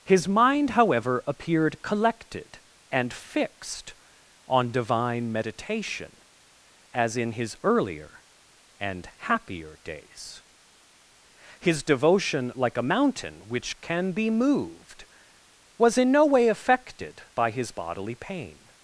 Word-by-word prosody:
His 190 -2 +4
mind 255 +7 +5
however 125 - +3
appeared 155 +2 -1
collected 225 +2 -2 0.3
and 125 -3 0
fixed - - -6 0.5
on 125 -2 +2
divine 120 -1 -1
meditation 115 - -5 0.8
as 115 -1 0
in 115 -2 -2
his 115 -2 -6
earlier 75 0 -1 0.6
and 95 -3 -7
happier 80 -4 -4
days. - - -14 1.2
His 160 -5 +1
devotion 155 -2 +3
like 120 -1 -2
a 120 - 0
mountain 125 - -1
which 125 +1 -5
can 175 +3 -2
be 220 +3 0
moved 270 +8 -1 0.7
was 235 0 +5
in 255 0 +5
no 295 +2 +7
way 260 -5 +5
affected 255 +4 0
by 115 -2 +1
his 125 -1 -5
bodily 95 +3 -8
pain. 155 - -12
135 Hz, 110 wpm, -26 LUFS, -, 1.2 s, no